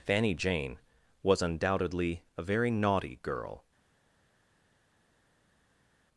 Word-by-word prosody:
Fanny 105 Hz, +2 st, +3 dB
Jane 75 Hz, -6 st, -1 dB, 0.4 s
was 95 Hz, -1 st, +4 dB
undoubtedly 90 Hz, 0 st, 0 dB
a -, -, -6 dB
very 110 Hz, +7 st, +1 dB
naughty 95 Hz, -, +1 dB
girl. -, -, -7 dB
95 Hz, 80 wpm, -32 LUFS, 85-100 Hz, 0.4 s, was